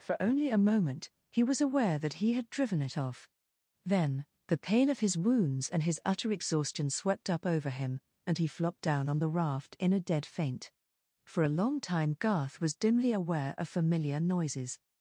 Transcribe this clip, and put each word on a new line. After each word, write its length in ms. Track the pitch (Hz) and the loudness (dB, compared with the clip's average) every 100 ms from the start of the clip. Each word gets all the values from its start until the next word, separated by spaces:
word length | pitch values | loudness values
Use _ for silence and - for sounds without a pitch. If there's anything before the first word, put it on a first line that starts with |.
For 180 | - 180 | -4 0
only 300 | 196 277 294 | 2 2 2
a 80 | 214 | 4
moment 540 | 202 220 160 127 - _ _ | 4 4 0 -2 -10 _ _
he 140 | - | 0
was 180 | 240 269 | 2 2
aware 380 | 294 277 220 151 | 2 2 2 0
that 140 | 151 | -2
he 200 | 151 214 | 0 0
had 160 | 240 233 | 0 -4
driven 320 | - 254 170 | -2 0 0
it 160 | 135 - | 0 -2
off; 320 | 131 123 - _ _ _ _ _ | -4 -6 -18 _ _ _ _ _
then 400 | 180 190 151 135 143 _ - | 0 2 2 -2 -6 _ -4
the 100 | 165 | -2
pain 320 | - 220 277 | 2 4 4
of 120 | 277 | 2
his 160 | 208 175 | 0 2
wounds 520 | 196 254 156 135 - | 2 2 2 0 -2
and 140 | 165 | -2
his 160 | 165 160 | 0 -2
utter 260 | - 190 220 | -2 -2 -2
exhaustion 580 | 196 - 160 147 - 143 | -4 0 -2 -2 -2 -4
swept 400 | - 196 196 - | -2 -2 -2 -2
up 160 | 165 | -2
over 240 | 185 160 143 | 0 0 -2
him, 300 | 127 131 131 _ _ | -4 -4 -4 _ _
and 120 | - 165 | -4 0
he 100 | 160 | 0
flopped 360 | - 170 - | 0 -4 -2
down 260 | 175 143 139 | -2 0 0
on 100 | 151 | 0
the 80 | 160 | 0
raft 480 | 170 160 139 - - | 0 0 -2 -8 -2
in 140 | 185 | 2
a 80 | 190 | 2
dead 260 | 175 156 | 2 -2
faint... 460 | - - 143 127 - _ _ _ _ _ | -2 -4 -4 -4 -12 _ _ _ _ _
For 180 | - - | -6 0
a 140 | 151 | 0
long 260 | 151 226 294 | 2 0 -2
time 340 | - 175 151 147 | -2 -2 0 0
Garth 420 | 226 190 135 - | 0 0 -2 -4
was 140 | 165 | -4
dimly 360 | - 220 240 247 | 0 2 2 2
aware 440 | 214 170 165 135 - | 0 -2 -2 -2 -4
of 120 | 160 | -4
familiar 520 | 175 160 170 147 147 | 0 2 2 0 0
noises. 580 | 170 180 156 135 127 - _ _ | 0 0 -2 -4 -8 -12 _ _